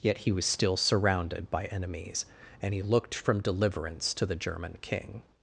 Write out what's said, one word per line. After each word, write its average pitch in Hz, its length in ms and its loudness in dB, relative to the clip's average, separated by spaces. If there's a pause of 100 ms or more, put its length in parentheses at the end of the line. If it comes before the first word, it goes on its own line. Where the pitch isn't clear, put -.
Yet 104 180 2
he - 120 0
was 92 140 0
still 95 320 2
surrounded 90 720 2
by 85 220 -2
enemies, 90 540 -4 (380)
and 98 100 0
he 98 100 -2
looked 113 320 2
from 104 260 2
deliverance 90 720 0
to - 100 0
the 92 100 -2
German 85 460 -6
king. 98 420 -6 (200)